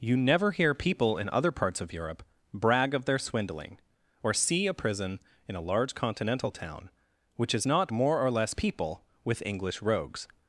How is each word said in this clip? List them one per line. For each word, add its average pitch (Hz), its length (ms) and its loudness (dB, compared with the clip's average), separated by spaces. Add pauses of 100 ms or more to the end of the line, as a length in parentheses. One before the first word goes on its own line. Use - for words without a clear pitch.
You 117 140 4
never 156 320 4
hear 165 240 2
people 117 460 2
in 101 100 -2
other 156 220 2
parts - 280 -2
of 87 140 -6
Europe 82 300 -8 (280)
brag 123 440 4
of 131 100 -2
their 135 140 2
swindling; 95 580 -6 (460)
or 110 100 2
see 175 320 2
a 190 80 0
prison 98 460 -2 (280)
in 98 80 -6
a 87 60 -6
large 101 320 0
Continental 113 560 -2
town 82 400 -10 (460)
which 117 180 0
is 117 140 0
not 160 260 2
more 127 340 2
or 131 60 2
less 110 240 0
people 85 540 -4 (180)
with 117 220 -2
English 95 360 -4
rogues. 95 460 -2 (220)